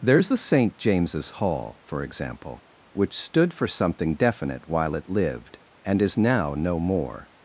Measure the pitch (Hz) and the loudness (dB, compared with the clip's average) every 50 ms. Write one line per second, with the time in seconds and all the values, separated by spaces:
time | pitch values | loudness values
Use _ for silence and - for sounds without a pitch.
0 | - 117 131 170 190 - 269 226 - - 170 139 120 98 - - - 113 98 90 | 4 6 6 6 4 2 -2 -4 0 2 2 4 4 2 -2 0 0 2 2 4
1 | 87 82 - 80 73 - - - 107 95 80 65 55 55 - - _ - 73 71 | 2 0 -2 -6 -8 -8 -6 -4 -2 -2 -2 -4 -6 -10 -14 -18 _ -8 -6 -6
2 | 71 - - - 73 64 62 - - 73 62 - _ _ _ _ _ _ _ 98 | -6 -8 -8 -10 -8 -10 -10 -12 -14 -14 -14 -14 _ _ _ _ _ _ _ -2
3 | 101 - - - - - - 165 170 180 - - 123 104 - - 101 87 82 - | -2 -2 -2 -8 -10 0 2 2 2 2 0 -4 -4 -4 0 0 0 0 0 0
4 | 87 80 78 - 127 120 110 - - 69 64 62 - 80 82 82 80 78 76 78 | -2 -2 2 2 2 0 2 0 -6 -6 -6 -8 -6 -4 -2 0 0 0 -2 -6
5 | - - 95 104 90 76 64 58 - - - - _ _ _ _ _ 95 101 98 | -6 -4 -2 0 0 0 -2 -6 -12 -18 -20 -20 _ _ _ _ _ 0 2 2
6 | 104 98 - 113 104 117 131 113 82 73 71 76 80 90 87 80 85 90 95 90 | 2 2 2 2 2 2 2 2 0 -2 -2 -2 -2 0 0 0 0 0 0 0
7 | 71 62 52 - - - _ _ | -2 -4 -8 -12 -16 -20 _ _